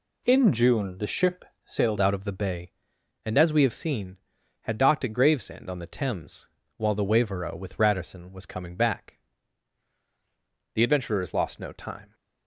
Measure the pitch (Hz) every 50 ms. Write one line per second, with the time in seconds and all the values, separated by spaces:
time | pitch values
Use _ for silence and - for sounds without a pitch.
0 | _ _ _ _ _ - 254 269 269 196 123 110 117 127 120 110 101 95 92 95
1 | 107 101 - - - 180 180 _ - _ _ _ _ - - - 131 113 107 98
2 | 95 98 101 95 98 104 95 95 104 95 90 87 87 - _ _ _ _ _ _
3 | _ _ _ _ _ 110 110 131 165 160 151 156 139 123 - - - 165 143 110
4 | 98 92 92 _ _ _ _ _ _ _ _ _ _ - 113 107 131 135 151 -
5 | - 113 107 120 131 151 156 123 - - 82 87 87 87 92 90 85 - - -
6 | 143 135 110 87 76 - - - - _ _ _ _ _ _ _ 110 107 104 101
7 | 101 98 110 117 120 101 95 90 87 82 82 85 92 90 - - 110 107 101 92
8 | 85 - - 90 87 92 95 92 - - - 90 90 87 87 92 117 113 95 -
9 | _ - _ _ _ _ _ _ _ _ _ _ _ _ _ _ _ _ _ _
10 | _ _ _ _ _ _ _ _ _ _ _ _ _ _ _ 107 113 120 147 139
11 | 123 - 110 98 90 90 - 92 85 - - - 92 71 - - - - 95 -
12 | 95 _ _ _ _ _ _ _ _